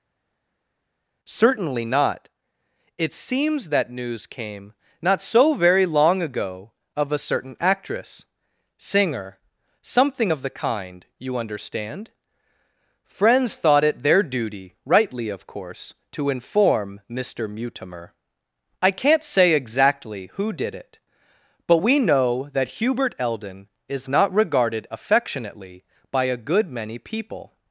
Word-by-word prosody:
'Certainly 190 - +2
not.' 135 +5 0 0.7
'It 160 -3 -1
seems 280 - 0
that 145 -4 0
news 120 -2 -6
came 105 -3 -11 0.3
not 185 +3 +2
so 265 +7 +5
very 185 -3 +5
long 165 +3 +3
ago 100 - -6 0.2
of 150 0 -1
a 150 - +1
certain 130 -2 -3
actress, 190 +2 -2 0.5
singer, 135 - 0 0.4
something 255 - +2
of 155 -5 -1
the 135 - -4
kind, 90 -5 -6
you 130 0 -6
understand? 110 - -6 0.9
Friends 240 +3 +3
thought 150 -2 +4
it 150 - 0
their 190 +7 +5
duty 110 - -6
rightly, 130 - +2
of 100 -3 -9
course, - - -9 0.2
to 140 -1 -2
inform 120 - +1
Mister 120 -2 -3
Mutimer. 95 -6 -10 0.7
I 190 - +6
can't 295 +10 +3
say 185 - +5
exactly 130 -6 +1
who 210 +2 -3
did - - -5
it; - - -16 0.7
but 170 - +6
we 230 - +4
know 135 - +2
that 135 -2 -2
Hubert 260 +2 0
Eldon 105 -5 -5 0.2
is 135 -1 -3
not 185 +8 +3
regarded 130 - +1
affectionately 90 -2 -2 0.3
by 130 -1 +1
a 130 -1 -1
good 165 - 0
many 115 -1 -7
people. 220 - -10
140 Hz, 125 wpm, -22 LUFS, -, 0.9 s, I